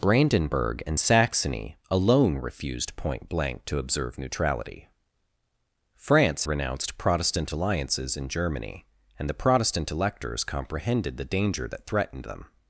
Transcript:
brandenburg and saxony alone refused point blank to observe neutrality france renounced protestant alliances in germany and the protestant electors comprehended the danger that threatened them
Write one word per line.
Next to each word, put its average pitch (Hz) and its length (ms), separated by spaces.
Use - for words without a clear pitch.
brandenburg 87 840
and 78 120
saxony 73 760
alone 95 460
refused 62 580
point - 320
blank 71 380
to 73 140
observe 65 380
neutrality 67 720
france 139 540
renounced 69 500
protestant 82 540
alliances 76 640
in 69 120
germany 67 560
and 73 140
the 73 100
protestant 117 520
electors 78 520
comprehended 76 760
the 67 140
danger 95 360
that - 180
threatened 98 380
them - 220